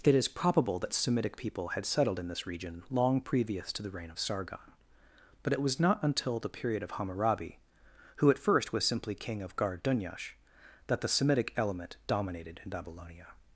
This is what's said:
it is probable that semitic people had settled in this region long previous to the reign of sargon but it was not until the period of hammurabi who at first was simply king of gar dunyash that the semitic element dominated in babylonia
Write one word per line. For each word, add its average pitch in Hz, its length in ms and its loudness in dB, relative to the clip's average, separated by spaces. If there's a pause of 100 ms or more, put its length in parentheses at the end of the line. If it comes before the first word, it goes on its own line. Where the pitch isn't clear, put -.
it 143 120 8
is 127 120 4
probable 127 520 2
that - 140 -2
semitic 117 440 0
people 92 320 -6
had - 160 -4
settled 117 320 2
in 87 100 -6
this 87 200 -6
region 87 420 -6
long 127 320 4
previous 110 520 0
to - 100 -6
the 101 80 -6
reign 85 180 -8
of 80 80 -14
sargon 95 400 -4 (840)
but 135 100 0
it 135 80 0
was 139 180 0
not 175 220 4
until 131 380 0
the 107 100 -4
period 110 320 -2
of 101 100 -8
hammurabi 95 680 0 (560)
who 147 160 8
at - 80 2
first - 340 2
was 110 100 2
simply 113 300 0
king 104 300 -6
of 92 120 -10
gar 95 220 0
dunyash 98 560 -2 (540)
that 120 140 0
the 117 60 -2
semitic 135 480 2
element 92 420 -2 (100)
dominated 87 560 -2
in 98 80 -8
babylonia 85 560 -10 (280)